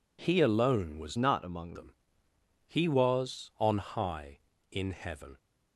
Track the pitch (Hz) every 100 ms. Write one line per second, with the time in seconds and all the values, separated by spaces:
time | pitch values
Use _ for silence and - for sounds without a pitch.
0 | _ - - 180 135 107 127 117 82 76
1 | 80 117 131 113 90 87 85 85 - _
2 | _ _ _ _ _ _ _ 156 170 131
3 | 127 127 127 - - _ 110 104 - -
4 | 95 78 71 71 _ _ _ 98 95 87
5 | 87 76 65 67 _ _ _